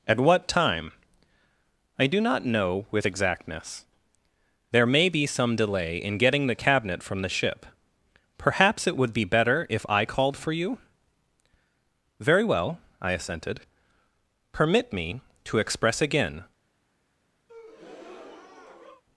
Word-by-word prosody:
"At 110 +2 +3
what 175 +7 +4
time?" 80 - 0 1.1
"I 130 - +5
do 195 +8 +1
not 230 +3 0
know 100 -4 -1
with 105 0 -2
exactness. 95 -3 -4 0.9
There 120 0 +6
may 150 +9 +5
be 150 -4 0
some 120 -5 -1
delay 95 -6 -2
in 100 +3 -5
getting 130 +4 +3
the 115 -4 0
cabinet 110 -11 +1
from 100 -2 -7
the 95 - -3
ship. - - -3 0.7
Perhaps 195 +1 +3
it 180 - -1
would 130 -3 0
be 110 -1 -1
better 115 - +2
if 110 0 -4
I 105 +1 +3
called 135 +2 -1
for 160 +4 -5
you?" 180 +10 -4 1.4
"Very - - +4
well," - - -1 0.2
I - - -2
assented. - - -6 0.9
"Permit 165 - +2
me 90 +6 -6 0.2
to - - -3
express - - 0
again - - -1
120 Hz, 125 wpm, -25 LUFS, 100-150 Hz, 1.4 s, There